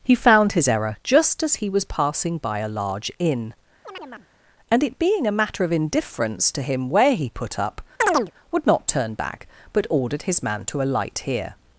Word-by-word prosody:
He 250 - +6
found 215 -4 +6
his 170 -8 +3
error 110 -3 0
just 310 +4 +4
as 310 -1 +3
he 210 -3 -4
was 200 0 0
passing 155 +3 -2
by 110 -8 -4
a 110 0 -4
large 100 -1 -5
inn, 125 -10 -2 1.2
and 235 +5 +3
it 275 - -2
being 350 - +2
a 210 0 0
matter 215 -2 0
of 170 -1 -1
indifference 150 - 0
to 140 - -5
him 130 -1 -3
where 265 - +5
he - - -4
put - - -9
up, - - -4 0.7
would 345 -2 -1
not - - +3
turn 120 -6 0
back, - - -8 0.2
but 210 - 0
ordered 145 0 -1
his 185 -2 0
man 105 0 -4
to 145 - -3
alight 135 -1 -2
here. - - -4
155 Hz, 190 wpm, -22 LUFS, -, 1.2 s, He